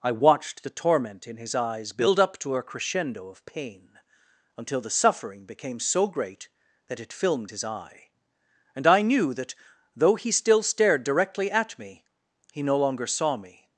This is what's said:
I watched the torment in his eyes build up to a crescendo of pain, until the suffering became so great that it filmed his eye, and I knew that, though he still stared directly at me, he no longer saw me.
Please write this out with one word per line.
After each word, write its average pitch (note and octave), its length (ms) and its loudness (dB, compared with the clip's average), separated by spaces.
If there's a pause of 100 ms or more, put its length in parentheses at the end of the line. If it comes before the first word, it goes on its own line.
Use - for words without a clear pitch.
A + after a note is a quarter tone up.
I B2 80 2
watched C#3+ 520 4
the C#3+ 80 -8
torment B2 560 0
in A#2 100 -12
his A2+ 160 -8
eyes A2+ 380 -4
build F#3 280 2
up F#3+ 200 2
to C3+ 160 -4
a B2+ 80 -4
crescendo A#2+ 680 -6
of - 160 -20
pain, A2 540 -14 (580)
until B2 240 -4
the A2 80 -10
suffering G2+ 560 0
became A#2+ 340 -10
so F#3+ 280 0
great B2 420 -6 (380)
that B2 120 -8
it A2+ 140 -14
filmed C3+ 380 -2
his G#2+ 160 -10
eye, G#2 460 -10 (640)
and C#3 120 0
I F#3+ 160 6
knew G#3+ 320 2
that, B2+ 200 -10 (420)
though E3+ 180 6
he A3+ 160 -4
still A3 320 4
stared F#3+ 400 2
directly F#3 480 0
at A3 260 -2
me, G2 280 -16 (480)
he D3 100 -6
no C#3 160 2
longer C3 280 0
saw D3+ 300 -2
me. F#2+ 300 -18 (100)